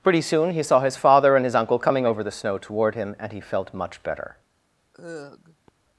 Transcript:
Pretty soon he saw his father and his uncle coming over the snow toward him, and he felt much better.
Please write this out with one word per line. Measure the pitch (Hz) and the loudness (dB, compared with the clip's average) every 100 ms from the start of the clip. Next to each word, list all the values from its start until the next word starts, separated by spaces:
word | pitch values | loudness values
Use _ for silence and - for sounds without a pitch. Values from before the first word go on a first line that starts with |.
Pretty | 190 165 | 2 0
soon | - 160 165 | 0 0 0
he | 165 | -2
saw | 147 131 | 2 2
his | 135 - | 2 0
father | 143 139 139 | 4 6 6
and | 135 | 4
his | 127 | 2
uncle | 117 113 123 | -2 0 0
coming | - 135 120 | 2 2 0
over | 107 | -2
the | 104 | -6
snow | - 110 98 | -6 -6 -6
toward | - 107 110 | -6 -2 -2
him, | 110 101 101 | -2 -8 -8
and | 107 | -12
he | 104 | -12
felt | - 101 95 | -6 -6 -6
much | 95 87 - | -10 -10 -8
better. | 80 76 - - _ _ _ _ _ _ 170 160 143 - 165 160 _ _ _ | -10 -8 -12 -16 _ _ _ _ _ _ -16 -16 -16 -20 _ _ _ _ _